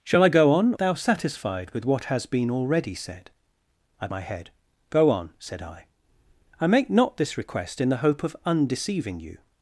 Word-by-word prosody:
Shall 175 - +4
I 185 - +8
go 160 -4 +6
on? 205 +11 +4
thou 185 -1 +1
satisfied 145 - -3
with 115 -2 -7
what 135 0 0
has 130 -2 -3
been 125 -2 -1
already 130 - -1
said?" 90 0 -12 0.7
I 95 - -5
my 95 0 -7
head. 95 - -11 0.4
"Go 155 -1 +5
on," 85 -4 -4
said - - -11
I. - - -16 0.8
"I 165 - +2
make 260 +8 +3
not 245 +4 +3
this 155 -2 -3
request - - -7
in 130 - +1
the 135 - +1
hope 150 +2 0
of 165 -1 -5
undeceiving 145 - -2
you. 80 -1 -16
145 Hz, 185 wpm, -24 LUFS, 115-165 Hz, 0.8 s, I